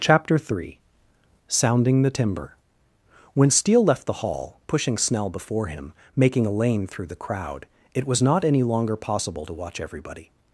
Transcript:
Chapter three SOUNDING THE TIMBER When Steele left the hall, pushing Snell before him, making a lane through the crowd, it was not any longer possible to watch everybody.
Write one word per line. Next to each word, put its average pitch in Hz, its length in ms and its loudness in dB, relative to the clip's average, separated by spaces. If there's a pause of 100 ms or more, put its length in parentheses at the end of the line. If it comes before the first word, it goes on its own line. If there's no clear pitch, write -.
Chapter 160 380 4
three - 400 -8 (680)
SOUNDING 123 540 4
THE 135 60 2
TIMBER 104 460 -4 (800)
When 139 160 6
Steele 220 340 4
left 156 220 2
the - 180 -4
hall, 71 420 -8
pushing 139 320 -2
Snell 104 320 -2
before 107 360 -4
him, 76 260 -12 (240)
making 131 300 4
a 104 60 -2
lane 107 360 0
through 92 200 -10
the 85 100 -12
crowd, 80 480 -8 (280)
it 139 140 -4
was 123 140 0
not 151 240 4
any 143 180 2
longer 113 320 0
possible 98 500 -6
to 85 60 -12
watch 85 300 -10
everybody. 78 500 -12 (220)